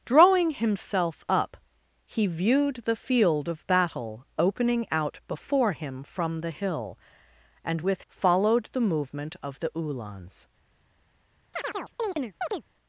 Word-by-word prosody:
Drawing 345 +5 +8
himself 200 - -1
up, - - +1 0.5
he 220 -3 0
viewed 245 - +2
the 230 - +2
field 215 - +2
of 170 -2 -6
battle 135 - +1
opening 235 +7 +2
out 155 -2 -1
before 260 -7 +1
him 135 -4 -8
from 165 +1 -4
the 165 0 -4
hill, 175 +1 -4 0.7
and 165 -1 -2
with 190 +2 -1
followed 210 +5 +3
the 255 - -3
movement 150 - -2
of 140 -1 -8
the 165 - -2
Uhlans. 110 - -7
175 Hz, 110 wpm, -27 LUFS, 155-230 Hz, 0.7 s, Drawing